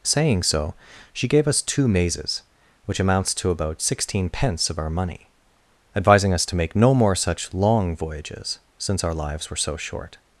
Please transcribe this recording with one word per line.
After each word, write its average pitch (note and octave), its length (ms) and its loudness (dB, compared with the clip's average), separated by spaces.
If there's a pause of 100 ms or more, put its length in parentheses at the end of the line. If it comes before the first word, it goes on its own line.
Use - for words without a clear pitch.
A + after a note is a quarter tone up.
Saying C#3 400 2
so, D#2 300 -2 (400)
she - 140 -4
gave D3 200 4
us D3 140 0
two - 260 0
mazes, F2 540 0 (440)
which - 140 -4
amounts F#2+ 360 2
to - 160 -2
about D#2 300 -4
sixteen F#2+ 480 -2
pence - 420 -2
of D#2+ 80 -4
our D#2 100 -4
money, F2 400 -4 (680)
advising G2+ 380 6
us E2+ 140 0
to - 80 -8
make E2 200 -2
no A#2+ 200 6
more G#2+ 200 4
such - 380 -4
long G2 420 2
voyages - 640 -8 (200)
since - 240 -2
our E2+ 100 -2
lives D#2 380 -6
were - 60 -8
so D2 200 -4
short. - 400 -10 (240)